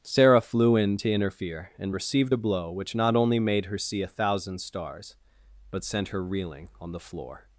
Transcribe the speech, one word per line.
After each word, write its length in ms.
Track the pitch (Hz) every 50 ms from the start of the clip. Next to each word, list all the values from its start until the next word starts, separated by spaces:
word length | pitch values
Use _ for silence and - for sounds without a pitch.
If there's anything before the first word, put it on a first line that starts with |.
| _
Sarah 380 | - - 135 131 131 127 117
flew 340 | - - - 117 117 120 117
in 220 | 110 104 101 101
to 140 | 101 - 117
interfere, 600 | 107 104 101 98 - _ 98 85 80 80 87 - _
and 160 | - 98 98
received 440 | 95 92 - - - 139 135 127
a 40 | 131
blow 340 | 120 110 107 98 90 85 82
which 240 | 87 95 95 - -
not 200 | 113 113 117 113
only 240 | 117 117 117 117 117
made 280 | 113 107 104 104 92
her 120 | 90 104 95
see 220 | - - 107 98
a 60 | 95
thousand 520 | 90 _ - 107 101 101 98 92 101 92 90
stars, 560 | - - - 95 82 71 73 80 - - - _ _ _ _ _ _ - - - - -
but 140 | - 95 -
sent 240 | - - 104 98 -
her 140 | - 95
reeling 460 | 92 92 98 98 92 85 73 69 82 78 _ -
on 120 | 87 85
the 60 | 85 85
floor. 480 | - - - 80 67 62 69 - _ _ _